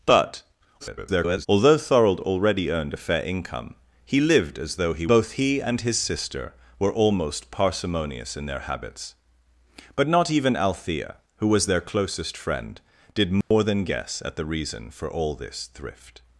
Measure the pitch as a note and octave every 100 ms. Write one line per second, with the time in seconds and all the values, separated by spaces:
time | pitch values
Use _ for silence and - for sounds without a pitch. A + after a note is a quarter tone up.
0 | - A2+ - - _ _ _ _ - -
1 | - F#2 E2+ F2+ - G2+ C3 D#3 - C3
2 | A2 F2+ F#2+ F#2+ G#2 G2 D#2+ E2 D2 -
3 | - E2 D#2+ F#2 - B1 - - _ _
4 | - C3+ D3+ D3+ D#2 - D#2 - E2+ D#2+
5 | E2 A#2 - - C3+ C#3 A#2 A#2+ A2+ A2
6 | - E2+ - C2+ A#1+ - _ _ G2 -
7 | G#2+ G2 D2+ - - - F#2+ - F#2 E2+
8 | D2+ B1 - - D2 C2+ - C2 A#1+ -
9 | - _ _ _ _ _ _ - - -
10 | C#3 E3+ E3 D3+ C3 F#2 G2 F2+ - D#2
11 | G1+ - _ _ G#2+ G#2 F#2+ F2 - G#2+
12 | F#2+ - D#2+ - - C2+ A1 - _ _
13 | _ - F#2+ G2 - A2 G#2 G2+ F2+ B1+
14 | - - - - D#2 D#2+ D2+ A1 A1 -
15 | D#2 E2 D#2 C2 A1+ - - - C2 -
16 | - - _